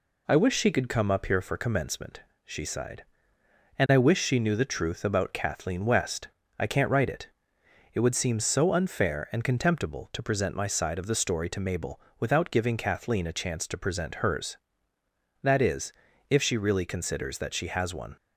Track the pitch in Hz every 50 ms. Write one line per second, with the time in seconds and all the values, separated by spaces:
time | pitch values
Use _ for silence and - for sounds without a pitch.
0 | _ _ _ _ _ - 135 151 202 269 - - - 214 160 131 127 120 - 120
1 | 104 101 98 95 - - 98 92 - - - - - 120 110 87 76 65 - -
2 | - - - - - _ _ _ _ - - - 76 - - 71 65 - - -
3 | - _ _ _ _ _ _ _ _ _ _ _ _ _ _ - 139 131 139 131
4 | 123 143 185 - - - 135 123 113 107 107 104 131 - - - 85 82 87 -
5 | - 104 101 92 95 - - - - 80 - - - 98 90 90 101 117 123 98
6 | - - - - - - _ _ _ _ _ - 117 107 - 143 135 - 135 139
7 | 131 - - - - - _ _ _ _ _ _ _ _ _ _ _ _ _ 113
8 | 117 123 120 - - 127 117 110 - - - 131 151 185 170 175 190 180 - -
9 | 101 85 73 73 - - - 113 113 - 127 123 - 170 175 - - 78 71 64
10 | 64 - - - 117 - 110 98 101 87 - - 101 101 - - 85 80 82 92
11 | 90 104 113 - - - 90 80 82 90 - 101 95 95 90 85 78 65 - _
12 | _ _ _ _ 120 113 143 156 175 - - 117 107 123 117 110 - 104 87 -
13 | - - 117 98 85 82 82 - - 92 82 78 - - - 92 - 98 85 90
14 | 80 64 - - - 104 76 - - - - _ _ _ _ _ _ _ _ _
15 | _ _ _ _ _ _ _ _ - 135 135 135 127 92 71 67 - - _ _
16 | _ _ _ _ _ _ - - - - 123 110 98 104 101 95 87 - - 90
17 | 80 - 76 - 69 69 67 - - 69 - - 87 87 - 92 92 87 90 73
18 | 55 55 73 _ _ _ _